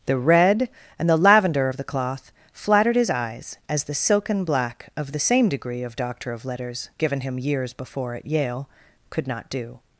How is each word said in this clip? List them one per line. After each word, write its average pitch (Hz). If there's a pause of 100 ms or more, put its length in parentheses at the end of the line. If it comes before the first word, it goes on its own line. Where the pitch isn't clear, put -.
The 139
red 175 (280)
and 165
the 165
lavender 175
of 131
the 135
cloth 131 (220)
flattered 214
his 240
eyes 120 (100)
as 147
the 147
silken -
black 131
of 139
the 143
same 247
degree 123
of 117
Doctor 123
of 117
Letters, 123
given 139
him 127
years 131
before 123
at -
Yale, 139 (420)
could 135
not 117
do. 120 (200)